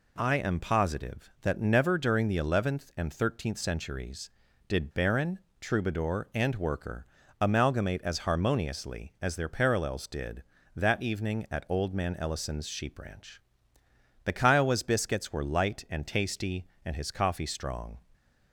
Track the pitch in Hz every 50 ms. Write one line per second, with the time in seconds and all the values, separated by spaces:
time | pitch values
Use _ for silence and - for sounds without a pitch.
0 | _ _ _ - 113 127 143 143 - 95 90 82 - - 113 110 101 87 78 69
1 | 65 62 - - - - - _ - 98 - - 110 107 110 123 139 175 185 170
2 | 139 123 110 110 113 107 95 85 76 78 85 98 113 143 139 139 - - _ -
3 | 85 80 - - 113 113 - - - 117 101 - - 98 85 82 - - 69 65
4 | 64 62 65 - - - _ _ _ _ _ _ _ _ 104 90 73 71 _ 87
5 | 90 95 110 131 151 170 185 196 _ _ _ _ - - 127 110 90 95 80 82
6 | 80 80 87 104 - - - 113 117 139 127 104 87 78 71 - - - 60 58
7 | - - _ - - - - _ 104 101 104 113 123 135 131 117 101 92 92 90
8 | - - 85 - - - 82 85 92 117 143 123 82 71 67 - - - 60 57
9 | 57 69 _ _ 95 92 82 92 82 78 - - 127 131 123 98 80 69 65 67
10 | - - - 73 64 57 58 64 - _ _ _ _ _ _ - 95 104 113 -
11 | 123 117 110 101 110 107 107 110 - - 76 73 - - 90 95 98 98 92 95
12 | 87 87 87 - 78 80 80 76 - - 78 76 73 - - - 80 82 - -
13 | - - - - - - - - _ _ _ _ _ _ _ _ _ _ _ _
14 | _ _ _ _ _ - 92 - 127 123 139 143 139 131 127 107 - - 117 110
15 | - - 113 101 - - - 78 71 71 76 85 95 101 104 - - _ 85 78
16 | 71 - - 104 101 92 - - 104 95 92 90 87 - _ _ _ 92 78 76
17 | 76 - - - 101 92 87 - 80 73 - - - 67 64 58 58 58 55 57
18 | _ _ - _ _ _ _ _ _ _